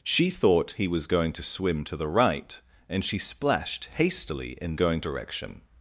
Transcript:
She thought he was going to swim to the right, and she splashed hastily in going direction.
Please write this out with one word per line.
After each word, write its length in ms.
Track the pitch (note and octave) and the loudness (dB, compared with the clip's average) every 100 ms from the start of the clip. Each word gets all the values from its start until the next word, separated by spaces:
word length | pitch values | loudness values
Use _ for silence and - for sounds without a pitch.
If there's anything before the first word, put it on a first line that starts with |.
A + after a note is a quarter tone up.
She 280 | - - F3+ | 0 2 2
thought 420 | - G#2+ E2+ - - | 4 6 6 4 -2
he 100 | F#2+ | 0
was 180 | E2+ | 0
going 260 | D2 F2 E2 | 2 2 2
to 100 | D#2 | -2
swim 400 | D#2 - F#2 D#2 | -4 0 0 0
to 120 | D2 | -4
the 120 | D#2 D2+ | -4 0
right, 520 | F#2+ A#2+ C#2+ - - _ _ _ | 2 2 2 -8 -20 _ _ _
and 160 | F#2+ | -2
she 140 | - G3+ | -2 -4
splashed 720 | - - C#3+ F#2 - - - | -4 -2 0 0 -2 -10 -10
hastily 640 | - F3 - - C#2+ B1 - | 0 0 0 -4 -6 -8 -6
in 180 | E2+ | -6
going 260 | D#2+ F2 D#2+ | 0 2 2
direction. 640 | D#2+ C2+ G#1+ - G1+ G1+ _ - | -2 -6 -8 -10 -10 -14 _ -20